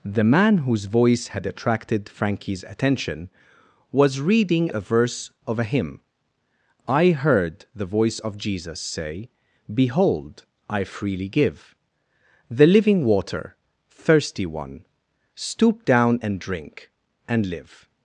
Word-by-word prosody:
The 100 +3 -1
man 195 - +5
whose 115 -8 -2
voice 120 +3 +3
had 95 -1 -8
attracted 110 0 -3
Frankie's 100 -2 -5
attention 110 - -3 0.6
was 135 0 +3
reading 170 -1 +2
a 110 - -4
verse 120 +4 -1 0.2
of 115 -1 -4
a - - +1
hymn: 105 - -3 0.9
'I 170 +8 +4
heard 130 - 0
the 105 -1 -7
voice 110 +3 0
of 110 -2 -8
Jesus 100 -4 -7
say, 85 +10 -8 0.4
Behold, 125 - 0 0.2
I 100 -2 -2
freely 95 0 -6
give, 145 +9 -1 0.8
The 150 +6 +7
living 205 -1 +5
water, 105 -5 -1 0.3
thirsty 150 - +1
one, 75 -5 -10 0.5
Stoop 225 -2 0
down 120 -2 +4
and 100 -4 -4
drink, 85 -6 -10 0.4
and 115 -4 0
live. 85 -2 -12
115 Hz, 125 wpm, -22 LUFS, 100-135 Hz, 0.9 s, The